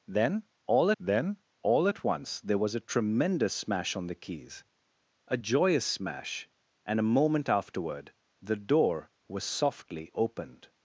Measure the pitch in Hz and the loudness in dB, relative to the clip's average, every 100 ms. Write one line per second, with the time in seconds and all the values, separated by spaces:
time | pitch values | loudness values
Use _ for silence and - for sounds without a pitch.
0 | - 98 120 208 - _ - 120 180 214 | 0 2 2 2 -6 _ 2 4 4 2
1 | 90 104 170 202 _ _ 101 123 190 202 | 2 2 0 -6 _ _ 2 2 2 0
2 | 117 76 - - 101 101 104 113 - 120 | -2 -2 -6 -10 -2 0 0 -2 -2 -2
3 | 107 110 170 180 104 - - 95 92 98 | 0 0 0 0 0 -2 -4 -2 -2 -6
4 | 87 87 - 85 62 - _ _ _ _ | -6 -8 -8 -10 -10 -18 _ _ _ _
5 | _ _ - 127 107 131 185 151 - - | _ _ -6 -4 2 2 4 2 0 -4
6 | 92 67 - - - _ _ _ - 110 | -6 -6 -10 -12 -14 _ _ _ -2 0
7 | 110 123 151 156 135 104 - 98 80 71 | 4 4 4 2 2 0 0 -6 -4 -6
8 | 71 _ _ _ 98 107 101 151 113 80 | -10 _ _ _ -4 -4 2 4 4 0
9 | - _ _ 95 - - 143 - - 82 | -8 _ _ -8 -6 0 -2 -2 -12 -10
10 | 80 - 113 - 73 62 - _ | -8 -2 -2 -2 -12 -14 -20 _